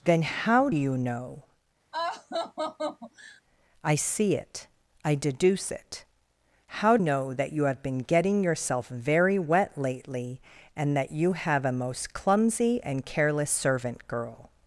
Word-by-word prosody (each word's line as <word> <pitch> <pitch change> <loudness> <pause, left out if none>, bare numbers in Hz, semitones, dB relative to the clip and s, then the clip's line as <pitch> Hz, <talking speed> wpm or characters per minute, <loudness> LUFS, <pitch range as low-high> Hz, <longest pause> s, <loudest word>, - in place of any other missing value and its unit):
"Then 170 -2 +5
how 240 - +3
you 135 -3 0
know?" 125 +3 -5 2.4
"I 150 -1 +3
see 205 +6 +2
it, - - -11 0.4
I 150 -1 +3
deduce 155 +7 +1
it. - - -11 0.6
How 225 +3 +4
know 140 - 0
that 140 +3 -3
you 150 -1 0
have 135 -3 -1
been 135 -2 -4
getting 170 - +2
yourself 160 -8 -1
very 155 +10 +3
wet 180 +2 +2
lately, 130 -2 -6 0.3
and 145 -1 -1
that 135 -1 0
you 170 +4 +1
have 150 -6 0
a 130 - +1
most 125 0 -5
clumsy 225 +4 +3
and 135 -2 -5
careless 150 -1 +1
servant 125 -3 0
girl?" 115 -1 -8
150 Hz, 130 wpm, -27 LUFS, 130-180 Hz, 2.4 s, Then